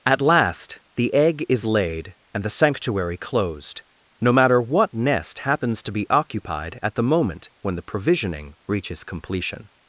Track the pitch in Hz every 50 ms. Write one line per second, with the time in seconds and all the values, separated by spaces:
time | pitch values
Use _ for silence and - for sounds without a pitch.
0 | _ 131 135 135 139 147 170 170 120 90 82 - - - - - _ _ _ -
1 | 120 - - 143 151 165 160 147 151 - 131 117 107 110 110 107 95 82 82 80
2 | 80 95 - _ _ _ - 107 98 107 - - 160 151 139 - - 131 104 98
3 | 90 87 87 - - - - 117 101 87 80 73 - - - - _ _ _ _
4 | _ _ _ _ 117 123 123 131 131 127 127 123 117 113 143 190 220 - - 113
5 | 117 139 143 80 82 - - - - 135 143 - - 120 113 - - - 98 104
6 | 101 - 127 143 151 _ - 107 _ 95 82 76 78 85 - - - 107 _ -
7 | 117 127 151 175 147 98 76 - - - _ _ - 98 90 85 - - - 101
8 | 98 143 175 165 - 92 82 73 73 71 73 _ _ - 104 101 - - - -
9 | - - 98 82 - - 95 92 87 - - - 107 - _ _ _